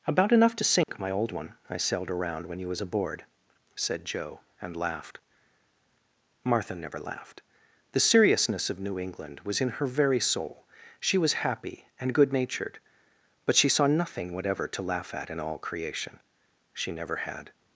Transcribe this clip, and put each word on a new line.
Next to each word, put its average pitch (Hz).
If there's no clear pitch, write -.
"About 185
enough 233
to -
sink -
my 95
old 104
one 85
I 92
sailed 90
around 87
when 87
you 92
was 90
aboard," 92
said 87
Joe, 80
and 87
laughed. 85
Martha 117
never 80
laughed. -
The -
seriousness 147
of 92
New 98
England 85
was 101
in 127
her 143
very 131
soul. -
She -
was 160
happy 110
and 127
good 135
natured, -
but 123
she -
saw 143
nothing 143
whatever 92
to -
laugh 90
at 76
in 82
all 78
creation. -
She -
never 82
had. -